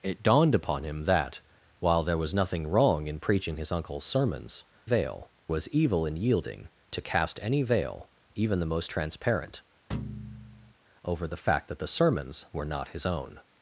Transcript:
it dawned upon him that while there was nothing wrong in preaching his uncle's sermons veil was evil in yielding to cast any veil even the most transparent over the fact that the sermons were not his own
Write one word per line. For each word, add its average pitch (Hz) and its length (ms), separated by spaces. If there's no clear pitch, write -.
it 95 200
dawned 135 320
upon 73 280
him 76 200
that 78 380
while 85 240
there 82 140
was 80 160
nothing 90 320
wrong 85 420
in 76 120
preaching 87 380
his 78 140
uncle's 80 320
sermons 78 640
veil 71 460
was 78 220
evil 113 360
in 78 120
yielding 85 520
to - 100
cast - 400
any 135 220
veil 78 460
even 104 240
the 85 80
most 82 240
transparent 80 720
over 85 220
the 80 120
fact - 300
that - 100
the 78 100
sermons 87 640
were 76 140
not 73 240
his - 160
own 76 340